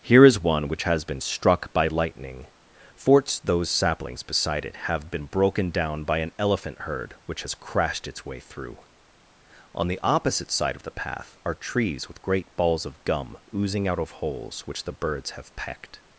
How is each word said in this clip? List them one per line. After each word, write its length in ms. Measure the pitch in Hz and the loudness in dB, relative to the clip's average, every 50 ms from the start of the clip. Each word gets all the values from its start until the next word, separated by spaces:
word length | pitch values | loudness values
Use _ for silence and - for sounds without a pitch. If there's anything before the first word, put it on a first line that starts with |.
Here 240 | - - 117 127 139 | 6 8 12 12 12
is 160 | 135 117 101 | 12 10 8
one 260 | 82 82 78 76 73 | 0 0 0 2 0
which 160 | 73 78 - - | -2 -4 -4 0
has 200 | 90 85 80 76 | 0 0 0 0
been 180 | - 71 67 | -6 -8 -6
struck 500 | - - - - - 98 90 85 - - _ | -6 -8 -8 2 4 4 4 4 0 -2 _
by 140 | - 80 | 0 0
lightning; 600 | 80 78 80 82 80 - - 67 65 65 65 - - _ _ _ _ - - - - - | 2 0 -2 -2 -2 -4 -12 -14 -14 -12 -14 -16 -20 _ _ _ _ -20 -20 -20 -20 -20
forts 440 | - - 135 135 139 139 - - - | -2 4 6 6 6 6 2 -8 -4
those 300 | - - 90 87 87 - | 0 0 2 2 0 -2
saplings 540 | - - 95 87 80 - 69 64 64 62 - | -2 0 0 0 0 -2 -6 -10 -10 -12 -10
beside 420 | - - - - - 76 73 73 | -4 -4 -2 -2 0 -2 -4 -6
it 100 | - - - - | -8 -12 -8 -4
have 240 | - 85 78 76 82 | -4 -4 -4 -4 -6
been 140 | - 78 73 | -8 -8 -8
broken 440 | 71 - 95 98 98 - - 95 90 | -4 0 2 2 2 2 0 -2 -2
down 340 | 82 92 82 78 76 78 76 | 0 -2 -2 -2 -4 -4 -2
by 140 | 78 80 | -2 -2
an 140 | 80 80 82 - - | -2 -2 -6 -4 -2
elephant 400 | 104 101 101 90 - 80 65 - | 0 0 0 0 -2 -10 -12 -10
herd 320 | - 80 73 64 60 - - - _ | -8 -8 -6 -6 -8 -10 -14 -18 _
which 160 | - 82 - | -10 -10 -10
has 120 | - - - | -8 -10 -12
crashed 540 | - - - - 98 82 78 - - - | -12 -12 -4 -2 0 0 0 -2 -8 -10
its 180 | 73 - - - | -12 -14 -12 -12
way 140 | 71 67 62 | -12 -12 -12
through. 400 | - - - - 65 60 57 - - _ _ _ _ _ _ _ _ _ _ _ _ _ - - - _ - | -14 -16 -14 -12 -12 -12 -14 -16 -20 _ _ _ _ _ _ _ _ _ _ _ _ _ -20 -20 -20 _ -6
On 120 | - 87 | -4 -2
the 120 | 87 92 - | -2 -2 -2
opposite 500 | - 107 139 160 - 143 - - - - | 0 0 0 2 0 -2 -2 -2 -6 -6
side 240 | - - 76 69 64 | -4 -2 -2 -2 -4
of 80 | - - | -6 -12
the 80 | - | -12
path 460 | - - - 67 64 - - - - - _ | -12 -10 -8 -8 -8 -10 -12 -16 -20 -10 _
are 80 | - 160 | -8 -6
trees 540 | - - - - 123 117 95 71 65 - | -6 -10 -4 -2 0 0 0 -2 -6 -10
with 140 | - - - | -14 -14 -10
great 340 | - - 95 98 - - _ | -2 0 0 0 -2 -4 _
balls 300 | - 87 85 82 80 - | 0 2 2 2 0 -2
of 180 | 71 69 - _ | -8 -12 -6 _
gum 340 | - 80 73 67 60 58 - _ - - | -2 -2 -2 -2 -8 -12 -20 _ -8 -4
oozing 340 | 101 101 98 98 104 98 | -2 -2 -2 -2 -2 -2
out 120 | 95 90 85 | -2 -2 -2
of 120 | 80 - | -4 -6
holes 500 | - - - 78 69 62 55 53 - - | -6 -6 -6 -4 -4 -6 -10 -10 -12 -12
which 240 | - - 69 - - | -12 -10 -10 -8 -8
the 60 | - | -10
birds 400 | 71 - - 78 76 69 67 - | -8 -4 -4 -4 -4 -4 -8 -10
have 240 | - - 71 - _ | -12 -12 -16 -14 _
pecked. 440 | - - - 65 - - - - - _ _ _ | -12 -10 -10 -10 -14 -16 -20 -20 -20 _ _ _